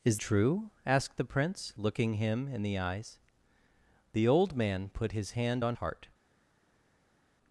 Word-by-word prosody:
"Is 115 -4 +4
true?" 120 - +2 0.2
asked 130 0 +2
the 150 - +1
prince, 140 - -2
looking 110 +2 0
him 110 +5 0
in 125 -6 -5
the 100 -1 -1
eyes. 95 +4 -5 1.0
The 110 +1 +3
old 170 +5 +6
man 100 -5 -1
put 110 0 -4
his 105 -2 -4
hand 120 0 0
on 120 0 +1
heart. 120 - -6
115 Hz, 145 wpm, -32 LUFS, 105-130 Hz, 1.0 s, old